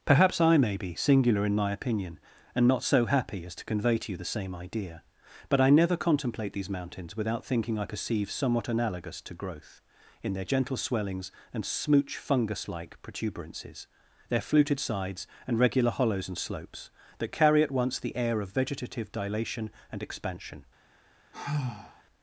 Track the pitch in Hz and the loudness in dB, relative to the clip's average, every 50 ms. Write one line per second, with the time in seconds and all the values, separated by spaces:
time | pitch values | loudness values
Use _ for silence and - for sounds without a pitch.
0 | _ - 139 135 185 180 - - 165 165 165 151 123 107 98 92 98 90 85 - | _ 6 6 6 6 4 4 2 4 6 6 6 4 2 0 -4 -4 -6 -6 -2
1 | - - 139 135 123 120 107 101 104 104 104 104 104 101 101 - - 127 113 104 | 4 4 6 6 6 4 4 4 2 2 2 2 0 0 -2 -4 -4 -2 -2 -2
2 | 95 87 85 - _ - - - - - _ 131 120 123 131 113 - - 151 127 | -2 -6 -8 -12 _ -20 -20 -20 -20 -6 _ 4 4 4 4 2 2 2 4 4
3 | 120 101 143 131 - - - 92 85 90 - - - - 110 104 104 120 117 113 | 4 4 2 0 0 -2 -6 -8 -8 -8 -12 -12 -6 -4 -2 0 2 2 2 0
4 | - - 95 87 107 - - 110 95 92 92 87 90 87 - 113 101 87 82 82 | -2 -6 -6 -6 -6 -6 -4 -4 -4 -6 -6 -8 -10 -6 -4 -4 -4 -6 -10 -14
5 | _ _ _ _ _ - - - - - 139 127 131 135 143 156 170 170 180 165 | _ _ _ _ _ -20 -20 -20 -2 0 2 4 6 8 8 8 6 4 2 0
6 | - 175 156 139 - 123 113 - 107 101 - 101 95 92 98 92 90 87 - - | 2 2 2 2 0 -4 -4 -4 -6 -4 -4 -6 -4 -4 -4 -6 -6 -8 -8 -10
7 | 87 85 - 110 104 113 117 117 - - 131 117 107 - 110 107 101 - - 101 | -10 -8 -6 -4 -2 -2 -2 -4 -2 -2 -2 0 0 -2 -2 -4 -4 -4 -6 -8
8 | - - 117 107 101 - - - 139 123 120 120 - - 117 113 120 110 92 90 | -4 -2 -2 -2 -2 -2 -4 -2 0 0 0 0 0 0 0 0 0 0 -2 -4
9 | - 90 - - _ - 87 85 104 92 85 76 - - - - _ _ _ _ | -8 -10 -12 -12 _ -14 -10 -8 -8 -8 -8 -8 -12 -18 -20 -20 _ _ _ _
10 | - - _ _ - 107 98 95 95 - 135 131 131 - 135 113 - - 127 110 | -20 -20 _ _ -6 -4 -4 -4 -2 0 0 0 0 0 -4 -6 -2 -2 -2 -2
11 | 104 98 92 92 92 - - - - _ - 113 104 - - - - 151 147 139 | -2 -2 -4 -6 -8 -10 -16 -20 -20 _ -8 -6 -6 -4 -6 -6 2 4 4 4
12 | 139 - - - - - 139 127 117 101 104 - - - 90 85 85 - - - | 4 2 -8 -12 -2 0 2 2 2 0 -2 -6 -6 -8 -8 -8 -8 -10 -14 -16
13 | - - - - 117 107 95 87 78 80 - - - 85 80 - - _ _ _ | -16 -12 -8 -4 -4 -4 -4 -6 -10 -10 -12 -12 -12 -12 -14 -16 -18 _ _ _
14 | _ _ _ _ _ _ 123 113 - - - 151 143 - 147 139 - - 110 98 | _ _ _ _ _ _ -2 -2 0 4 4 4 6 4 2 -2 0 -4 -2 -2
15 | 95 92 95 - - _ - - - - 120 113 123 120 - 131 120 120 107 - | -2 -4 -6 -8 -12 _ -18 -12 -4 -2 2 4 4 4 4 4 2 2 2 2
16 | 131 113 104 95 90 - 92 - - - 98 80 82 - - - - - _ _ | 2 2 2 0 -2 -4 -6 -8 -6 -6 -6 -6 -6 -10 -14 -18 -18 -18 _ _
17 | - - - _ 117 110 - - 156 151 151 151 151 139 139 127 123 127 - - | -20 -20 -6 _ -6 -6 2 4 4 6 6 6 4 4 2 0 0 0 -2 -4
18 | - 120 - 127 120 117 117 107 101 92 - 131 131 - 143 - 127 107 - 123 | -6 -4 -2 0 0 2 2 0 -2 0 0 0 0 0 -2 -6 -6 -8 -6 -6
19 | 110 - - 113 101 101 104 107 113 - - 120 110 107 - - - _ - 104 | -6 -6 -4 -6 -4 -2 -2 -2 -2 -4 -4 -6 -6 -8 -8 -16 -14 _ -8 -8
20 | 104 - - - - 98 90 85 - - - 73 67 _ _ _ _ _ _ _ | -8 -8 -8 -6 -6 -6 -6 -6 -12 -12 -14 -14 -16 _ _ _ _ _ _ _
21 | _ _ _ _ _ _ - - - 139 151 147 131 120 107 104 101 - - - | _ _ _ _ _ _ -14 -10 -6 -2 -2 -2 -2 -2 -6 -8 -16 -18 -20 -20
22 | _ _ _ _ | _ _ _ _